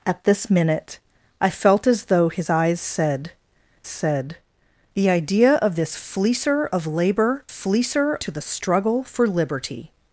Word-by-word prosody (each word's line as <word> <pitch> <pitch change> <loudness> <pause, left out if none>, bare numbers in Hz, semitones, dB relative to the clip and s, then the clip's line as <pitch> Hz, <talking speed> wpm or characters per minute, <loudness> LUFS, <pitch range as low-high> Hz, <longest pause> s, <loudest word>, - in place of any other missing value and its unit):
At 180 -1 -2
this 205 +3 +2
minute 165 -5 +1 0.4
I 190 - +3
felt 200 +5 +3
as 235 -3 +3
though 175 -3 +3
his 170 +1 -6
eyes 165 +1 +1
said 150 -1 -3 0.5
said, 150 -1 -4 0.6
"The 195 -1 +2
idea 195 - +4
of 210 - +1
this 160 -2 -3
fleecer 260 +9 -1
of 180 -3 -2
labor 205 - 0
fleecer 260 +9 -1
to - - -6
the 150 -2 -8
struggle 215 - -1
for 240 -2 0
liberty!" 160 -4 -4
190 Hz, 140 wpm, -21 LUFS, 165-225 Hz, 0.6 s, idea